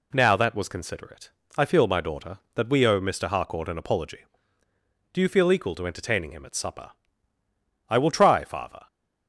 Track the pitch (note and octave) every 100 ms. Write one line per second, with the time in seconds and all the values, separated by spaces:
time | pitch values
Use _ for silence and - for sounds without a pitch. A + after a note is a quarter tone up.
0 | _ C3 A#2+ G2 A2+ G#2 F#2 F2+ E2+ E2
1 | - - - _ _ - C#3+ F3 A2 F2+
2 | E2 D2 E2+ G2 _ - A2+ C#3 A#2+ G2+
3 | F#2+ - F2 F#2+ F2+ E2 D#2+ E2 - G#2
4 | D2+ - _ _ _ _ _ _ _ _
5 | _ - F#3 F#3+ F3+ F#3 G2 E2 F2 -
6 | - G#2+ D#2 D2+ C#2 - F#2+ - - _
7 | _ _ _ _ _ _ _ _ _ A#2+
8 | D#3 - G3 F#2 D2+ D2 A#1+ - - _
9 | _ _